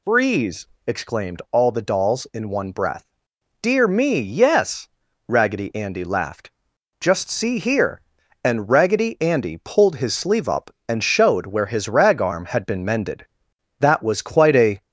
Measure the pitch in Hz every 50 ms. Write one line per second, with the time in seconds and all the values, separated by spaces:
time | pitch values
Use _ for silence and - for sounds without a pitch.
0 | _ 196 220 247 262 269 233 151 117 95 80 - - _ _ _ _ - 113 -
1 | - - 120 110 101 90 90 87 - _ - 120 123 123 113 117 104 - 107 98
2 | 95 104 123 131 - - - 113 110 101 98 101 95 95 95 - 98 82 - -
3 | _ _ _ _ _ _ _ _ _ _ _ _ - 233 262 262 247 196 185 220
4 | 269 294 240 147 110 95 110 165 240 285 330 262 107 - - - - _ _ _
5 | _ _ _ _ _ - 117 120 110 104 104 95 101 - - 107 104 98 90 90
6 | 87 87 98 95 82 69 - - _ - _ _ _ _ _ _ _ _ _ _
7 | - 165 185 - - - - - 220 233 254 214 - 233 277 269 151 82 - -
8 | _ _ _ _ _ _ _ _ - 127 117 113 101 98 127 143 175 180 214 202
9 | 226 226 - _ 160 165 170 143 98 87 80 - _ - - - 208 196 160 127
10 | 135 110 - - - 170 214 233 151 104 76 69 _ - _ _ _ - 117 113
11 | - - - - 220 202 120 90 92 98 98 107 104 98 117 107 98 107 101 139
12 | 180 214 180 120 101 90 87 85 87 - - 120 95 - 101 92 90 101 113 113
13 | 98 82 - - - _ _ _ _ _ _ _ _ _ _ _ - 143 160 -
14 | - 113 107 - - - - 160 156 156 143 127 117 107 101 - _ _